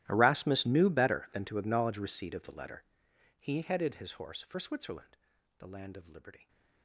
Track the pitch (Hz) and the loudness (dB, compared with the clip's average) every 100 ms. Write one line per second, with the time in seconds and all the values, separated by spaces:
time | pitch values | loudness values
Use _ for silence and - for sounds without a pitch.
0 | - 101 120 147 - 135 120 139 196 139 | 0 6 8 6 2 2 4 4 4 4
1 | 123 71 - 101 98 107 101 117 117 104 | 2 2 -4 -8 -4 -4 0 0 0 -2
2 | 101 - 87 85 - 69 69 - _ _ | -6 -6 -8 -10 -12 -14 -14 -14 _ _
3 | _ _ _ _ - 147 160 185 160 - | _ _ _ _ -4 -4 -2 -2 -2 -4
4 | 98 - 78 - - 185 - 302 - 82 | -14 -12 -12 -12 -10 -10 -8 -8 -8 -10
5 | - _ _ _ _ _ 92 98 95 95 | -12 _ _ _ _ _ -14 -12 -12 -14
6 | 82 80 - - _ _ _ _ | -16 -18 -18 -20 _ _ _ _